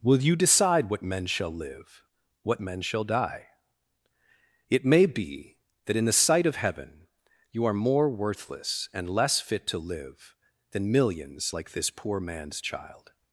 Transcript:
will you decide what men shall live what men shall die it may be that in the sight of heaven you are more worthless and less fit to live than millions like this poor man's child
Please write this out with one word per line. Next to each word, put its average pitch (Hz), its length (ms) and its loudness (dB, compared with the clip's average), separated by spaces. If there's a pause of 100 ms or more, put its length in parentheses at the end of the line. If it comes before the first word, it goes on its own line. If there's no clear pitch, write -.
will 127 160 6
you 156 160 4
decide 175 540 4
what 101 140 -2
men 95 240 -2
shall 87 260 -4
live 69 500 -12 (380)
what 113 180 -2
men 95 220 -6
shall 110 220 -4
die 110 460 -4 (1160)
it 127 160 2
may 156 220 6
be 85 520 -8 (280)
that 107 100 -2
in 113 100 2
the 113 140 4
sight 170 280 4
of 147 80 0
heaven 76 500 -6 (460)
you 113 140 -2
are 110 80 2
more 131 360 2
worthless - 840 -6
and 90 140 -6
less 113 340 0
fit - 260 -4
to - 100 -4
live 80 580 -10 (360)
than 101 200 -2
millions 85 640 0
like 82 200 -10
this - 180 -4
poor 101 300 -6
man's 80 400 -8
child - 500 -12 (220)